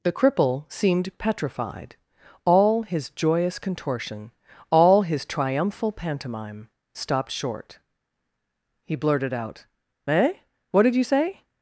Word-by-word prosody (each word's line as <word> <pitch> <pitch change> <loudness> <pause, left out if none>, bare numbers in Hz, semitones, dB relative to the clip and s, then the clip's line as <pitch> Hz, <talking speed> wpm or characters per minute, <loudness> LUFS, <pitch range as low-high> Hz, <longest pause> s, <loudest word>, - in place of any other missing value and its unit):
The 175 - +2
cripple 150 - +2
seemed 185 -2 0
petrified. 220 0 -5 0.5
All 205 +6 +5
his 165 - -5
joyous 170 +2 0
contortion, 120 - -6 0.4
all 180 +6 +8
his 155 -7 -3
triumphal 160 +10 -2
pantomime, 115 - -8 0.3
stopped - - -3
short. - - -7 1.1
He 155 - -4
blurted 145 -4 0
out: 115 -3 -7 0.4
"Eh? 190 - +3 0.4
What 195 +2 +6
did 250 +1 +4
you 255 - +4
say?" 285 +9 0
170 Hz, 115 wpm, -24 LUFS, 135-205 Hz, 1.1 s, all